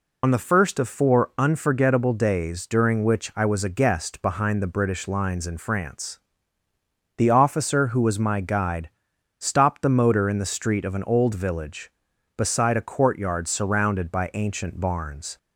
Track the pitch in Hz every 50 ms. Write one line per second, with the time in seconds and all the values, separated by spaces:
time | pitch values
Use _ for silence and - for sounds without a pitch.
0 | _ _ _ _ - 131 127 113 - - 175 180 202 - - 139 131 - - -
1 | 143 135 127 123 113 - _ - 135 147 160 - - 151 135 123 135 131 131 123
2 | 120 127 120 104 117 107 98 90 82 82 85 90 - _ 113 113 113 117 113 110
3 | 107 110 113 107 - - _ 110 110 107 104 98 101 98 92 - 135 123 92 80
4 | - - - - - 98 85 92 107 104 107 101 98 90 - 101 101 95 95 -
5 | - - 98 98 98 95 90 90 82 87 85 80 - - 113 101 85 69 - -
6 | - - - _ _ _ _ _ _ _ _ _ _ _ _ _ _ _ _ _
7 | _ _ _ - 117 117 117 127 139 143 - 156 139 - - 143 139 123 113 127
8 | 117 113 104 104 110 107 104 101 92 87 104 101 95 87 85 82 82 80 _ _
9 | _ _ _ _ _ _ _ _ - - - 143 139 147 - _ - 139 131 127
10 | 120 120 110 107 98 101 104 101 98 90 - - - 117 107 101 90 95 95 95
11 | - - 117 120 123 120 107 90 95 92 85 82 78 73 - - - - _ _
12 | _ _ _ _ _ _ _ - 110 - - - 117 117 117 113 - - - -
13 | 139 127 110 - 101 92 87 85 85 - - - 107 95 104 104 104 104 101 92
14 | 87 82 - 92 92 87 - 104 104 104 98 - - 85 - 85 95 90 87 85
15 | 80 73 71 71 80 - - _ _ _ _